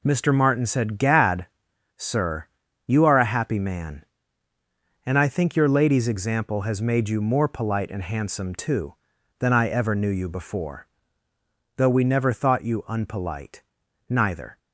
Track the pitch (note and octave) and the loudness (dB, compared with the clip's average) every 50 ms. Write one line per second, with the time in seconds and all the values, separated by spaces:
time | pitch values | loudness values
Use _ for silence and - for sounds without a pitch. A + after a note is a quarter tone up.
0 | _ C3+ C#3+ B2+ - D3+ C#3 C3+ C3+ C3 B2+ A#2 B2 G#2+ - C3 A2+ A2 G#2+ G2+ | _ 0 0 2 2 2 4 6 4 4 4 2 -2 -2 0 -2 -2 -2 -2 0
1 | C3+ C#3 D3+ D#3+ B2 F#2+ F2+ F2+ F2 _ _ _ _ _ _ _ _ _ _ _ | 2 4 6 6 6 4 2 -2 -6 _ _ _ _ _ _ _ _ _ _ _
2 | - - - A2+ F#2 E2+ D#2 D#2 - _ _ _ _ _ _ _ _ - B2 D3 | -10 -4 -2 -2 -2 -2 -4 -6 -10 _ _ _ _ _ _ _ _ 0 4 4
3 | D#3+ D#3 C#3+ C3 A#2+ G#2 B2 B2 A2+ - A2+ G2+ F#2+ G2 F2+ F2 E2 D#2+ D2 D2 | 6 6 6 4 4 2 0 -2 -2 -2 -4 -4 -2 -4 -4 -6 -8 -10 -10 -14
4 | _ _ _ _ _ _ _ _ _ _ _ _ _ _ _ _ _ _ _ _ | _ _ _ _ _ _ _ _ _ _ _ _ _ _ _ _ _ _ _ _
5 | _ B2+ C3+ C#3+ D3 C#3 - - - - - D#3+ D3+ C#3+ C3+ C#3+ D3+ D3+ C#3 B2+ | _ 0 2 2 2 2 0 0 -2 0 2 2 2 4 4 4 4 4 4 2
6 | A2+ A#2+ A2 F#2+ F#2 A2+ A2+ A2+ A2 - G#2+ G#2 F#2+ A2 G#2+ F#2+ A2+ A#2 A#2 A#2+ | 2 0 -2 -2 -4 -2 -2 -4 -4 -4 -4 -4 -2 -4 -4 -2 -2 0 0 0
7 | A2 G2+ A2 G#2+ G#2 A2 B2 C#3 D3+ C#3+ - - A#2 G#2+ G2+ G2+ G2 - - G2+ | 0 0 -2 -2 0 0 0 0 0 -2 -2 -4 -4 -2 -2 -2 -4 -4 -8 -10
8 | F2 E2 A2+ A2 G#2+ G2 - - F#2+ F#2 F2+ - - - C#3+ G#2 D#2 C#2+ - _ | -8 -6 -6 -4 -4 -6 -6 -6 -6 -8 -8 -8 -4 -4 -2 -2 -4 -6 -12 _
9 | _ _ _ _ _ _ _ _ - B2 B2+ A#2+ A#2 G2+ D2+ B2 A2+ A2 G#2+ G2+ | _ _ _ _ _ _ _ _ 0 2 2 2 2 0 0 -2 0 0 -2 0
10 | G2+ G2+ G2 F#2 F#2 F2 D#2+ F#2 - - - G2 E2 D2 C#2 - - _ _ _ | 0 -2 -2 -2 -4 -6 -6 -10 -10 -8 -8 -6 -6 -8 -10 -14 -18 _ _ _
11 | _ _ _ _ _ _ _ _ _ _ _ _ _ _ _ - C3 B2+ B2 B2+ | _ _ _ _ _ _ _ _ _ _ _ _ _ _ _ 0 2 2 4 4
12 | B2+ B2+ C3 C3+ B2+ C3 A#2 - - C3+ B2+ A#2 E2 A#2 A#2 G#2 - - A2 A2+ | 2 2 2 2 2 0 -2 0 2 0 0 0 0 -4 -4 -4 -4 -6 -6 -6
13 | G#2+ - - G2+ F2+ F2 D2+ C#2+ D2 - - - _ _ _ _ _ _ _ _ | -4 -4 -6 -6 -6 -6 -6 -8 -12 -16 -20 -20 _ _ _ _ _ _ _ _
14 | _ _ B2 B2 A2 G2 F2 E2 B1+ G#1+ - _ _ _ | _ _ 0 0 0 0 -2 -6 -10 -16 -18 _ _ _